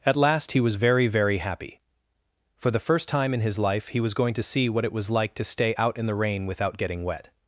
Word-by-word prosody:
At 135 -1 +4
last 145 +1 +3
he 135 - +4
was 115 -3 +2
very, 120 +3 +4
very 105 -3 +2
happy. 90 - -8 0.8
For 125 - 0
the 115 - 0
first 165 +4 +1
time 135 -3 0
in 120 - -2
his 110 -1 -1
life 100 0 -1
he 120 - -2
was 115 -2 0
going 120 +1 0
to 115 - -2
see 125 +2 +3
what 115 +1 -1
it 115 - -4
was 110 -2 -3
like 110 -2 -1
to - - -3
stay 115 +1 +1
out 115 +1 0
in 115 -1 -4
the 105 - -1
rain 100 -2 -2
without 95 +1 -4
getting 85 -1 -4
wet. 90 -1 -7
115 Hz, 255 wpm, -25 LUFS, 105-125 Hz, 0.8 s, At